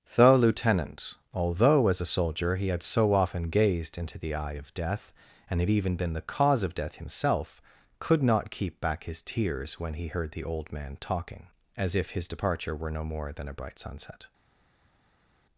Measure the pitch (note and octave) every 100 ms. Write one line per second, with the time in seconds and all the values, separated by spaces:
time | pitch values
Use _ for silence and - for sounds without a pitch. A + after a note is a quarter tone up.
0 | _ - B2 C3+ A#2 A2 A#2 G2 D#2+ -
1 | - - _ F#2+ F2 F2 B2 D3+ A2 F#2
2 | F2 - E2 D#2 E2+ F#2 G2 F2 - -
3 | G#2+ G2 F#2 F2+ E2 G2 G#2+ E2+ D#2+ -
4 | E2+ E2 D#2+ D2+ D2 D2 C#2 - E2 G2+
5 | - _ - _ _ F2 F2 G#2+ F#2 E2+
6 | F2 D#2+ - - C#3+ C3+ F#2 - D2+ -
7 | D2+ - D3 F#2 D2+ - _ _ _ _
8 | - D#3+ B2+ A2 - - F#2 - E2 D2+
9 | - D#2+ - - G2 C2+ C#2 - E2+ D2+
10 | E2 F2+ D#2+ - E2 D#2+ D2+ D2+ C#2 C#2
11 | - F2+ - - - _ _ - F#2+ F#2
12 | E2 F#2 E2 D#2+ G2 E2+ - D#2 D#2+ D#2
13 | D#2+ D#2 D2 D2 C#2+ C#2 C2 - C#2+ C#2+
14 | - - - _ _ _ _ _ _ _
15 | _ _ _ _ _